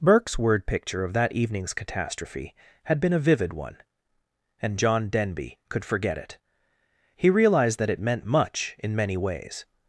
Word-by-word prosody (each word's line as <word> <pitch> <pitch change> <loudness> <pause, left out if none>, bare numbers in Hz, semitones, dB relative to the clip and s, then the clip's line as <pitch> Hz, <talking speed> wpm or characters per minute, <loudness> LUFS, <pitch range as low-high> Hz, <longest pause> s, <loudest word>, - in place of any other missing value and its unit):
Burke's 205 - +5
word 110 -4 +2
picture 95 - -3
of 90 -1 -5
that 120 0 +2
evening's 110 -6 -2
catastrophe - - -7 0.3
had 160 -2 +1
been 180 +3 +2
a 170 - +3
vivid 150 - +3
one; 75 -5 -11 0.8
and 105 -4 -3
John 110 -2 +2
Denby 100 -5 -3
could - - -4
forget - - -2
it. - - -13 0.8
He 180 - +5
realized 195 - +5
that 110 -1 0
it - - -2
meant 120 +1 -2
much - - 0
in 110 +1 -5
many 100 -4 -1
ways. 90 -2 -6
110 Hz, 165 wpm, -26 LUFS, 100-145 Hz, 0.8 s, Burke's